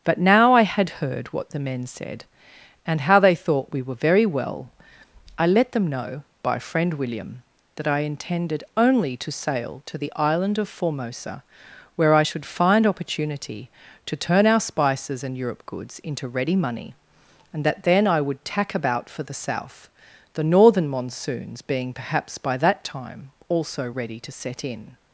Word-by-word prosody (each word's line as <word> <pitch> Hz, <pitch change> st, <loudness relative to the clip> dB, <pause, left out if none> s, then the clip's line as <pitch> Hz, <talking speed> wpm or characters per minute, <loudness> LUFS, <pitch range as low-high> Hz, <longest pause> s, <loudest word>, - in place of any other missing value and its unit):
But 165 Hz, -, +2 dB
now 210 Hz, +7 st, +8 dB
I 240 Hz, -2 st, +9 dB
had 195 Hz, -4 st, -1 dB
heard 140 Hz, -4 st, -5 dB
what -, -, -7 dB
the 150 Hz, -, -6 dB
men 130 Hz, -2 st, -5 dB
said, 125 Hz, -, -11 dB, 0.6 s
and 160 Hz, -2 st, -1 dB
how 195 Hz, +8 st, +7 dB
they 195 Hz, -3 st, +7 dB
thought 145 Hz, -5 st, -2 dB
we 140 Hz, -3 st, -4 dB
were 130 Hz, 0 st, -8 dB
very 170 Hz, -, +4 dB
well, 145 Hz, -, -4 dB, 0.7 s
I 165 Hz, -, +2 dB
let 235 Hz, +9 st, +3 dB
them 205 Hz, -7 st, +1 dB
know 130 Hz, +1 st, -6 dB, 0.2 s
by -, -, -1 dB
friend 170 Hz, 0 st, -2 dB
William, 120 Hz, -3 st, -7 dB, 0.3 s
that 155 Hz, -1 st, -6 dB
I 145 Hz, 0 st, +2 dB
intended 155 Hz, +2 st, -4 dB
only 230 Hz, -, +3 dB
to 155 Hz, -, -7 dB
sail 135 Hz, -3 st, -5 dB
to 155 Hz, -, -9 dB
the 145 Hz, +1 st, -6 dB
island 170 Hz, +7 st, +1 dB
of 210 Hz, -2 st, -1 dB
Formosa, 135 Hz, -11 st, -6 dB, 0.5 s
where 155 Hz, -2 st, +5 dB
I 155 Hz, 0 st, +7 dB
should 155 Hz, -1 st, -2 dB
find 200 Hz, +5 st, +4 dB
opportunity 150 Hz, -, -4 dB, 0.4 s
to 155 Hz, -, -5 dB
turn 190 Hz, +8 st, +4 dB
our 225 Hz, 0 st, +6 dB
spices 140 Hz, -5 st, -1 dB
and 130 Hz, -1 st, -6 dB
Europe 125 Hz, -3 st, -7 dB
goods -, -, -11 dB
into 135 Hz, -5 st, -7 dB
ready 130 Hz, +9 st, -1 dB
money, 120 Hz, -11 st, -4 dB, 0.6 s
and 155 Hz, -1 st, -6 dB
that 155 Hz, +6 st, 0 dB
then 190 Hz, +3 st, +5 dB
I 165 Hz, -5 st, +3 dB
would 140 Hz, 0 st, -5 dB
tack 205 Hz, -1 st, -3 dB
about 120 Hz, -10 st, -1 dB
for 155 Hz, -, -8 dB
the 140 Hz, -1 st, -12 dB
south, -, -, -7 dB, 0.5 s
the 155 Hz, -, -3 dB
northern 185 Hz, -1 st, +7 dB
monsoons 125 Hz, -1 st, -7 dB
being 125 Hz, -3 st, -4 dB
perhaps 130 Hz, +4 st, -5 dB
by 130 Hz, -2 st, -2 dB
that 195 Hz, +7 st, +2 dB
time 130 Hz, 0 st, -11 dB, 0.2 s
also 150 Hz, -7 st, -3 dB
ready 120 Hz, -2 st, -7 dB
to 120 Hz, -, -12 dB
set 130 Hz, +1 st, -9 dB
in. 120 Hz, -1 st, -10 dB
150 Hz, 175 wpm, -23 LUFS, 130-180 Hz, 0.7 s, I